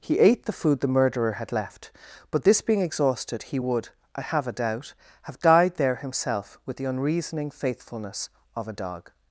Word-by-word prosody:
He - - 0
ate 235 +5 +6
the 215 - -2
food 150 -9 +1
the 140 - 0
murderer 130 -4 +2
had - - -8
left, - - -5 0.4
but - - 0
this 205 +2 +7
being 220 -3 +2
exhausted, 135 - -1
he 135 - -4
would, 125 -3 -2 0.3
I 135 - -5
have 145 -1 -2
a 120 - -4
doubt, 115 +2 -4 0.3
have - - -13
died 170 +2 +7
there 130 -6 +1
himself 115 -6 -4
with 130 0 -8
the 135 - -6
unreasoning 150 +3 -2
faithfulness 115 -6 -6 0.3
of 115 -2 -6
a - - -7
dog. 90 -4 -9
130 Hz, 185 wpm, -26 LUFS, 115-155 Hz, 0.4 s, this